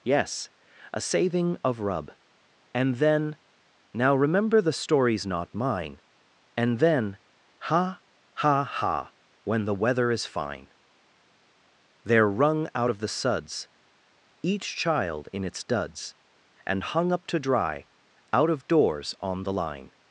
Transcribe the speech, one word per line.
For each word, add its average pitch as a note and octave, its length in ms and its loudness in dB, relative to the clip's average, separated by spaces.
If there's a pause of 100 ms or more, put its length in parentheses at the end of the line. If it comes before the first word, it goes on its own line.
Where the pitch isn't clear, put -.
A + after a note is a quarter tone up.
Yes, - 460 0 (440)
a A2 80 -4
saving F3 600 0
of B2 160 0
rub. F2+ 320 -2 (640)
And B2+ 220 0
then, D3+ 420 2 (560)
now C3 220 2
remember G3 460 4
the E3 120 0
story's A#2+ 540 2
not F2 260 -4
mine, F#2+ 480 -4 (560)
And A#2 220 0
then, B2+ 400 2 (400)
ha, F3+ 420 -2 (340)
ha, C#3+ 280 2
ha! F2 480 -4 (320)
when G#2+ 220 0
the G2+ 100 0
weather A#2+ 360 2
is A2+ 140 -2
fine. C#2 440 -8 (1400)
They're A2 240 6
wrung D3+ 460 0
out A#2+ 160 0
of G2+ 100 -4
the G#2+ 80 -4
suds. - 600 -4 (760)
Each F#3+ 340 -6
child F#2 560 -2
in G2 120 -4
its - 200 -8
duds. F2 520 -4 (500)
And F#2+ 160 -2
hung F3 300 -2
up F3 160 -4
to E3 120 -2
dry F#2+ 480 -2 (440)
out D3 180 4
of D3 160 -4
doors F#2 540 2
on F#2+ 240 -4
the G2 100 -2
line D2 400 -4 (180)